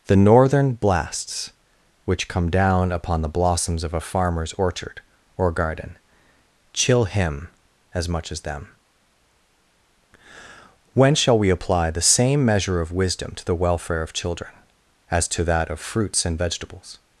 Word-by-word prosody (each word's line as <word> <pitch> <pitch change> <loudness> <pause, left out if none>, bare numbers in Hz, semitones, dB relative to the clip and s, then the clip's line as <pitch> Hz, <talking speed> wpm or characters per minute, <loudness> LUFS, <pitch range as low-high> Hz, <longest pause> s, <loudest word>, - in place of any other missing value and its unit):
The 100 - +4
northern 130 +7 +6
blasts 100 -7 -2 0.5
which - - -2
come 85 -2 -2
down 95 0 +2
upon 85 -2 -3
the 80 - -4
blossoms 85 0 0
of 85 +1 -7
a 80 - -3
farmer's 85 -4 -3
orchard 95 -3 -5 0.4
or 90 -1 +1
garden 80 -2 -5 0.8
chill 125 -2 +3
him 90 -8 -4 0.4
as 90 -1 -4
much 85 -2 -6
as - - -8
them. - - -10 2.2
When 135 +4 +6
shall 130 -6 +5
we 105 -3 +2
apply 90 -2 0
the 85 +2 -6
same 130 +10 +5
measure 95 -6 +1
of 80 +1 -7
wisdom 95 0 -3
to - - -12
the 90 - -1
welfare 85 -1 -2
of 80 - -8
children 85 -2 -6 0.6
as 85 -1 +1
to 85 - -1
that 80 -1 0
of - - -8
fruits 110 -5 -1
and 85 -2 -3
vegetables? 85 -1 -7
90 Hz, 145 wpm, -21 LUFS, 85-100 Hz, 2.2 s, northern